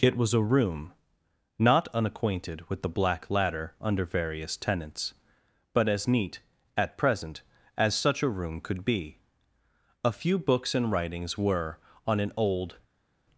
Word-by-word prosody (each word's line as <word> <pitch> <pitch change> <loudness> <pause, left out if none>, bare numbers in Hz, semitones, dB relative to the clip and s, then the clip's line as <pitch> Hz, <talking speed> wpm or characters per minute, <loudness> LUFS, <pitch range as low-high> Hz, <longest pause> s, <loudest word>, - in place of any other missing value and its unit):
It 125 -1 +6
was 120 -2 +2
a 115 - +5
room, 105 - +2 0.7
not 125 +9 +7
unacquainted 95 -7 -2
with 95 - -4
the 95 - -2
black 90 -1 0
ladder 90 -6 0
under 100 -3 0
various 80 -3 -3
tenants; 85 -7 -3 0.6
but 115 -2 +5
as 105 -1 +1
neat, 120 -7 +1 0.4
at - - 0
present, 80 -3 0 0.3
as 110 -1 +4
such 140 +6 +2
a 145 - +4
room 85 -7 -5
could 90 -3 -5
be. 95 -10 -1 0.8
A 120 - +4
few 175 - 0
books 125 -6 +2
and 120 -4 +1
writings 85 -1 -2
were 90 -6 0 0.3
on 110 -2 +3
an 100 0 -1
old 95 -5 -1
100 Hz, 150 wpm, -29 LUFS, 85-115 Hz, 0.8 s, not